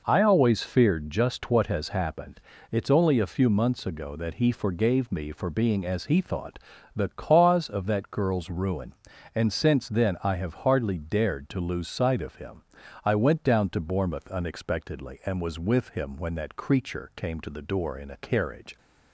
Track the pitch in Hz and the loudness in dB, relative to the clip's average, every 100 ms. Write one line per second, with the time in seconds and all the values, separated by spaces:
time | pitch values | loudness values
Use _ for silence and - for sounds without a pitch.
0 | - 143 202 185 123 110 - 131 117 82 | 2 4 6 6 6 4 2 4 6 4
1 | 76 85 123 - - 120 104 85 - 95 | -2 0 -2 -2 0 0 2 -2 -2 -2
2 | 82 - - - - - - - - 143 | -2 -4 -14 -16 -20 -20 -4 -4 2 4
3 | 170 127 95 - 123 101 123 123 104 78 | 4 2 0 2 4 4 2 0 -6 -6
4 | 71 73 85 80 120 117 101 87 113 131 | -8 -6 -6 0 0 2 -4 0 2 2
5 | 123 85 76 - 90 80 117 101 90 92 | 0 -4 -4 -6 -4 0 0 0 -2 -4
6 | - 180 - - - - - - - - | 0 0 0 -6 -6 -16 -20 -20 -12 -4
7 | 98 - - 160 175 175 - 101 95 104 | -4 -4 4 6 6 4 0 -4 -2 -2
8 | 98 - 98 92 85 87 95 78 62 _ | -2 -2 0 0 -2 -2 -2 -2 -8 _
9 | - - - - 113 - 156 143 - 110 | -20 -20 -6 0 0 2 2 2 0 2
10 | 110 87 98 92 90 - 131 135 110 90 | 2 2 -2 -2 -4 -2 2 2 2 -4
11 | 76 104 110 69 71 95 87 87 85 - | -2 0 0 -2 -6 -4 -2 -2 -4 0
12 | 127 123 76 - - - _ - - - | 0 0 -4 -10 -16 -16 _ -20 -20 -4
13 | 104 107 123 160 - 113 98 104 78 95 | 0 2 2 2 2 2 2 -2 -2 -2
14 | 95 73 - 92 85 - - 85 - 80 | 0 -4 -6 -6 -6 -6 -6 -6 -4 -10
15 | 65 - - 92 85 80 87 123 - 98 | -10 -8 -6 -4 -4 -4 0 0 0 -8
16 | 71 69 85 82 76 - - 135 - - | -8 -6 -4 -4 -6 -10 0 0 0 -12
17 | - - 87 80 - 76 78 95 80 67 | -12 -8 -6 -6 -8 -12 -4 -4 -4 -6
18 | 69 69 - 117 76 55 - - _ _ | -12 -14 -2 -2 -2 -8 -18 -20 _ _
19 | _ | _